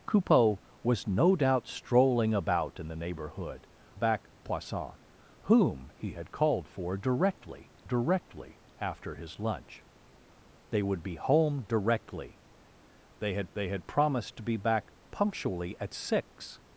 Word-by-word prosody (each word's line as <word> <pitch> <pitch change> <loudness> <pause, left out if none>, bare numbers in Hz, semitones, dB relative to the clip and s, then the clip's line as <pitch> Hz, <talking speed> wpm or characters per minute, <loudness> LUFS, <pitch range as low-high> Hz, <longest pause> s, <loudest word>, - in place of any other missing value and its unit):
Coupeau 115 - +5 0.2
was 120 -4 +1
no 165 - +5
doubt 130 -6 +3
strolling 120 -3 +4
about 100 - 0
in 80 - -7
the 80 - -8
neighborhood 85 0 -7 0.3
back 115 -2 0
Poisson - - -5 0.5
whom 65 0 +4
he - - -7
had - - -11
called - - +1
for 90 +2 -5
directly 130 - -1
directly 135 +9 -2 0.2
after - - -5
his 85 +5 -12
lunch; 110 0 -5 0.9
they 105 - +1
would 100 -4 -2
be 95 - -5
home 145 - +3
directly, 115 +1 -1 0.8
they 105 -3 -2
had 100 -2 -4
they 100 -3 -3
had 95 -2 -5
promised 145 -5 +1
to 115 - -12
be 115 +1 -1
back 110 +1 0 0.2
punctually 95 - -2
at - - -6
six. - - -4
110 Hz, 130 wpm, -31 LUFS, 95-130 Hz, 0.9 s, Coupeau